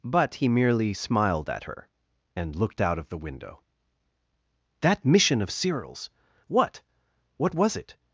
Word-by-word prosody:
But 150 Hz, +5 st, +1 dB
he 135 Hz, -, +1 dB
merely 120 Hz, -3 st, +2 dB
smiled 95 Hz, -, 0 dB
at -, -, -6 dB
her -, -, -13 dB, 0.5 s
and 80 Hz, -4 st, -6 dB
looked 110 Hz, +5 st, -3 dB
out 85 Hz, -1 st, 0 dB
of 80 Hz, -, -13 dB
the 90 Hz, -, -8 dB
window. 75 Hz, -4 st, -13 dB, 1.2 s
That 185 Hz, +6 st, +2 dB
mission 155 Hz, -, +6 dB
of 100 Hz, -, -4 dB
Cyril's! 175 Hz, -, -4 dB, 0.4 s
What -, -, +1 dB, 0.6 s
What 185 Hz, -, -1 dB
was 205 Hz, +6 st, +2 dB
it? -, -, -13 dB
115 Hz, 145 wpm, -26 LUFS, -, 1.2 s, mission